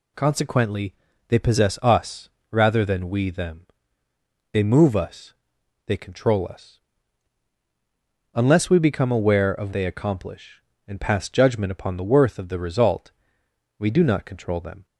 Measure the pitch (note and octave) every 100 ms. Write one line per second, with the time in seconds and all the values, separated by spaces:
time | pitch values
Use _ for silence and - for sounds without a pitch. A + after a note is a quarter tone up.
0 | _ - C#3+ D3+ D3+ B2+ A2+ G2+ G2+ _
1 | _ _ _ A#2 B2 A2 G2+ - B2 G2
2 | - - - _ _ A2 A2 A2+ G2+ F#2
3 | F2+ G2+ F#2+ F2+ E2+ D#2+ _ _ _ _
4 | _ _ _ _ _ G#2+ G#2 B2+ E3 G#2
5 | E2 - - _ _ _ _ _ - G2+
6 | - F2+ A#2 G#2 F2 - - _ _ _
7 | _ _ _ _ _ _ _ _ _ _
8 | _ _ _ - B2+ E3+ - F3+ D#3 -
9 | B2 A#2+ G#2 G2+ G2 - G2+ G2 F#2 -
10 | G#2 F#2+ G2 G2+ - - _ _ - G2
11 | - G2+ - - C3 A2 G2 F#2+ G2 F2+
12 | F#2+ C#3 B2+ - F#2 F2+ F2 F2 A2+ F2
13 | _ _ _ _ _ _ _ _ G#2 B2+
14 | D#3+ G2 - F#2 - F2 E2+ F#2 _